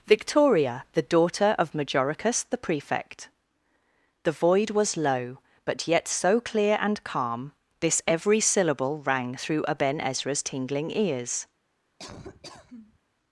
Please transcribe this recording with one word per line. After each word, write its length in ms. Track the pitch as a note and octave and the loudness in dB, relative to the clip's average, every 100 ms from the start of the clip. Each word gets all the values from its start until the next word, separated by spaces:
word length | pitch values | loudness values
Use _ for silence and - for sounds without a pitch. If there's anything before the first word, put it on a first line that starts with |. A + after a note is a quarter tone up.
| - | 4
'Victoria, 760 | G#3+ - D4+ D4 F#3 C3 B2 - | 2 4 4 6 4 2 -2 -4
the 80 | - | -4
daughter 540 | D3+ E3+ E3+ - G#3 - | 2 4 4 4 2 2
of 160 | E3+ | 0
Majoricus 720 | D#3 C#3 C#3+ C3 D#3 A3 B3 - | -2 -2 0 0 0 0 -2 -4
the 80 | A#3+ | -6
Prefect.' 720 | - D3+ - A#2+ - - - _ _ _ _ _ _ _ _ _ | -2 -4 -2 -4 -4 -18 -20 _ _ _ _ _ _ _ _ _
The 80 | F3 | -4
void 400 | D3 E3+ F#3+ G#3+ | 2 4 4 2
was 260 | G#3 G#3 E3+ | 0 0 0
low, 420 | D3 B2+ B2 C3 _ _ | 0 0 -4 -12 _ _
but 220 | - D3+ - | -6 -6 0
yet 200 | E3 - | 0 0
so 340 | - F3+ A3+ | -2 2 2
clear 360 | - A3 G#3 G#3+ | 0 0 2 2
and 220 | G#3 G#3 | 0 -4
calm, 500 | - D3 B2 A#2 C#3 _ _ _ | -6 -6 -4 -6 -8 _ _ _
this 200 | E3 - - | -2 0 0
every 340 | E3 G#3 G#3+ | 0 2 2
syllable 580 | - - E3+ C3 C3 D3+ | 2 2 2 2 -2 -2
rang 360 | C#3 C3 B2 B2+ | -2 -2 -2 -8
through 280 | - D#3 D3 | -4 -2 -2
Aben 340 | D3+ C#3 D#3 | 0 0 0
Ezra's 420 | C3+ C3 C3 C#3+ | -4 -4 -4 -4
tingling 480 | - C3+ B2+ C#3+ D#3+ | -4 -6 -4 -4 -2
ears.... 560 | - G3+ C3 A#2+ - - _ _ _ _ _ - - F#4+ - - - _ A#3+ G#3+ _ _ _ _ | -2 0 -2 -4 -8 -10 _ _ _ _ _ -18 -16 -18 -18 -20 -20 _ -20 -20 _ _ _ _